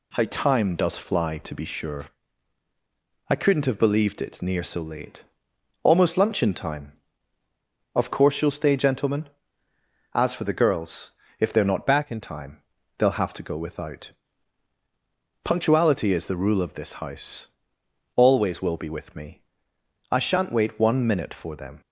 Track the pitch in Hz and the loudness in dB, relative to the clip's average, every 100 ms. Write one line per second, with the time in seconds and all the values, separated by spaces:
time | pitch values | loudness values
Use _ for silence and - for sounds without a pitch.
0 | _ - 113 - 143 127 101 85 85 - | _ -4 -2 0 2 2 0 0 0 -2
1 | - 90 80 78 - 73 78 - 80 71 | -2 0 0 -4 -8 -8 -8 -6 -6 -8
2 | 73 _ _ _ _ _ _ _ _ _ | -12 _ _ _ _ _ _ _ _ _
3 | _ _ _ 135 - 165 135 107 110 104 | _ _ _ 0 2 2 0 2 2 4
4 | 104 - - - 90 92 85 87 80 76 | 0 -2 -10 -6 -4 -2 -2 -4 -6 -10
5 | - - - _ _ _ _ _ - 175 | -14 -18 -20 _ _ _ _ _ 4 4
6 | 180 - 214 - 117 87 85 76 71 _ | 4 2 0 2 0 -2 -6 -8 -12 _
7 | _ _ _ _ _ _ _ _ _ 131 | _ _ _ _ _ _ _ _ _ -2
8 | - - 143 - 147 - 147 135 139 131 | -2 4 2 4 0 2 2 4 2 2
9 | 139 143 156 _ _ _ _ _ _ _ | -2 -2 -6 _ _ _ _ _ _ _
10 | _ - 123 - 101 95 117 90 82 - | _ 0 0 0 -4 2 2 2 -2 -6
11 | - _ _ _ 110 110 98 92 - 143 | -6 _ _ _ 0 2 2 2 2 0
12 | 151 113 - 76 69 73 _ _ _ _ | 0 -10 -8 -10 -10 -16 _ _ _ _
13 | 104 98 92 - - 78 82 - 78 73 | 0 2 -4 -4 -8 -6 -6 -8 -10 -10
14 | - _ _ _ _ _ _ _ _ _ | -18 _ _ _ _ _ _ _ _ _
15 | _ _ _ _ - 175 - 156 165 139 | _ _ _ _ -2 0 4 4 4 2
16 | 104 87 - 90 98 104 85 76 76 - | 2 0 0 0 0 0 -2 -4 -8 -6
17 | 73 69 - - - _ _ _ _ _ | -10 -8 -6 -6 -8 _ _ _ _ _
18 | _ - 127 131 101 87 92 82 78 78 | _ 4 6 6 0 0 -4 -4 -6 -8
19 | - - 76 - _ _ _ _ _ _ | -10 -14 -14 -16 _ _ _ _ _ _
20 | _ 127 - 185 190 117 110 - 110 131 | _ 0 0 0 0 0 0 2 2 4
21 | 117 95 73 - 82 76 67 73 _ | 2 0 -2 -10 -10 -10 -12 -16 _